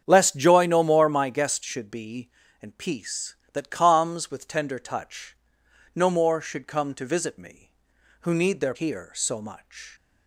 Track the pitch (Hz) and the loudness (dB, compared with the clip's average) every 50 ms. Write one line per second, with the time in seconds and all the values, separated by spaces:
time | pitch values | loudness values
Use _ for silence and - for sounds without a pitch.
0 | _ - 175 190 180 - - 139 131 175 175 180 180 175 170 170 165 160 156 156 | _ 6 6 6 6 4 -2 2 6 6 6 6 6 4 2 2 4 4 6 6
1 | 156 151 147 143 135 131 117 143 147 135 - - - - - 131 110 101 120 117 | 4 4 2 0 -2 -2 -2 -4 -2 -2 -4 -8 -8 -8 -10 -10 -10 -10 -12 -12
2 | 110 110 113 127 120 _ _ _ _ _ _ _ - 107 _ - - 190 151 110 | -12 -10 -12 -12 -12 _ _ _ _ _ _ _ -20 -20 _ -10 -6 -6 -6 -6
3 | 92 - - - - - - _ _ _ _ 143 135 _ - - 170 175 165 160 | -8 -10 -10 -10 -10 -12 -16 _ _ _ _ -10 -10 _ -2 4 6 6 6 6
4 | 165 170 170 170 - - 139 127 - - - 156 147 135 135 120 _ - 135 110 | 2 0 -4 -8 -10 -10 -10 -14 -14 -6 -6 -6 -4 -4 -8 -10 _ -8 -8 -8
5 | - _ - - - - _ _ _ _ _ _ _ _ _ _ _ _ _ 165 | -8 _ -18 -18 -18 -20 _ _ _ _ _ _ _ _ _ _ _ _ _ 0
6 | 180 185 180 170 165 165 160 156 147 - - 147 127 - - 151 143 139 135 - | 0 2 2 2 2 2 0 -2 -6 -8 -10 -10 -12 -6 -4 -4 -4 -4 -6 -10
7 | 135 123 156 175 - 147 - - 87 - - _ _ _ _ _ _ _ _ _ | -4 -2 -2 -2 -2 -6 -8 -10 -20 -20 -20 _ _ _ _ _ _ _ _ _
8 | _ _ _ _ - 170 170 165 175 190 196 139 147 135 120 - 165 160 117 92 | _ _ _ _ -4 -2 0 2 0 0 0 0 -2 -4 -4 -4 -6 -6 -6 -6
9 | 87 - - - - - 127 107 107 107 92 - _ _ - - - - - _ | -12 -14 -8 -6 -4 -4 -4 -6 -8 -12 -14 -16 _ _ -20 -20 -20 -20 -20 _
10 | _ _ _ _ _ | _ _ _ _ _